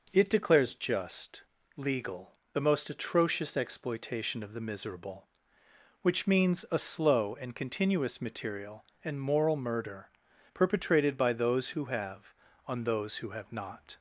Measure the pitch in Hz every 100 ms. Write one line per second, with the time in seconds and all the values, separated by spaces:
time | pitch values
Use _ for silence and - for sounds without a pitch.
0 | _ 190 196 214 - 156 123 - - 104
1 | 90 - - - _ _ _ - 139 131
2 | 107 90 - _ _ 143 147 143 - 143
3 | - 175 170 - 151 143 120 - 127 113
4 | - 117 - 117 104 113 110 101 107 90
5 | 98 95 _ _ _ _ _ _ _ _
6 | 185 180 - 190 185 180 - 160 - -
7 | 156 127 104 - 127 - 131 - 190 190
8 | 127 - 117 - 113 101 101 107 _ _
9 | 160 143 135 147 156 151 123 117 107 98
10 | - _ _ _ _ - 185 190 - 160
11 | 143 131 123 117 120 127 127 151 127 120
12 | 98 98 - _ _ _ - 123 117 110
13 | 104 - 110 107 98 113 98 - - -